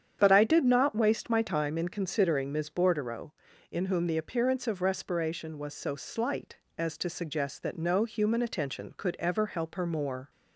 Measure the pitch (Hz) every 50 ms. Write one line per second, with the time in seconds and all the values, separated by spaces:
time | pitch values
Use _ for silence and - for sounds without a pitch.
0 | _ _ _ _ 208 190 190 202 220 220 320 339 285 247 247 247 262 285 - 214
1 | 220 214 220 - - - 226 226 226 - 190 151 151 147 156 165 165 175 - 208
2 | 196 175 - 220 190 170 156 139 135 139 143 156 147 - _ 180 180 185 170 156
3 | 127 120 117 98 76 151 _ _ _ _ - _ _ _ - 170 185 185 190 175
4 | 175 170 160 160 160 - - 247 240 262 262 254 - 240 202 180 185 190 190 -
5 | - - 180 170 165 160 165 - - 160 156 143 147 147 - - - 160 143 -
6 | - - - 226 226 269 - - - _ - _ _ _ _ - 165 165 - -
7 | - 175 - - 175 151 - 156 139 139 - - - 156 - - 160 175 175 196
8 | 226 226 - - 208 214 233 240 240 226 - - 147 135 - - 104 - - -
9 | - 175 - - - 175 175 214 214 202 - 180 165 160 - 190 180 170 165 156
10 | 147 139 127 127 135 _ _ _ _ _ _